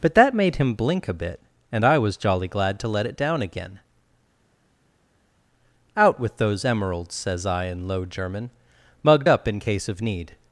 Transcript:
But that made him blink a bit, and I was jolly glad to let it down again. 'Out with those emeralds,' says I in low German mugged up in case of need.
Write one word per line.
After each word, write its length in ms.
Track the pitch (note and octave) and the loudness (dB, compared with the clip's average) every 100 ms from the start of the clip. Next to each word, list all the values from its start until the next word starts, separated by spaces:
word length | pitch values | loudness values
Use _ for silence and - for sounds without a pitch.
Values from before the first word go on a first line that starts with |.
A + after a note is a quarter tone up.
But 140 | E3 | 4
that 180 | G#3+ C4+ | 6 6
made 240 | A#3+ F#3+ D3 | 4 0 2
him 160 | C3+ | -2
blink 340 | A2 A#2 F#3 - | 0 -2 -2 -4
a 60 | |
bit, 260 | E2+ E2+ - _ _ _ | -6 -8 -10 _ _ _
and 140 | A2+ | 0
I 120 | A#2+ D#3 | 2 4
was 200 | G#2 - | 0 0
jolly 320 | G#2 F#2 F#2 | 0 0 -2
glad 300 | G2+ F#2+ G2+ | -2 -2 -2
to 100 | A2+ | -4
let 160 | G#2 | -4
it 100 | A2 | -4
down 260 | - C#3+ E3 | -4 -4 -4
again. 380 | F#2+ - F2+ G2 _ _ _ _ _ _ _ _ _ _ _ _ _ _ _ _ _ _ _ _ _ - | -4 -8 -14 -16 _ _ _ _ _ _ _ _ _ _ _ _ _ _ _ _ _ _ _ _ _ 4
'Out 240 | G#3+ - | 4 4
with 160 | A#2 - | -4 0
those 280 | A2 G2+ | 0 2
emeralds,' 500 | B2+ A2+ F#2+ F2 E2+ | 0 0 0 -4 -6
says 320 | - - F2+ F#2+ | -8 -4 -4 -2
I 180 | F2+ | -2
in 220 | F#2 F2+ F#2 | -4 -6 -4
low 180 | F#2+ | -6
German 460 | F#2 - F#2 G2 A#2+ _ _ _ _ _ | -6 -8 -8 -8 -10 _ _ _ _ _
mugged 260 | D3+ D3+ C#3 | 4 4 6
up 180 | B2+ A#2 | 2 2
in 140 | G#2 | -2
case 320 | A2+ G2+ - | -2 -2 -4
of 100 | F#2 | -4
need. 380 | A2+ F#2 E2 - _ | -4 -4 -8 -16 _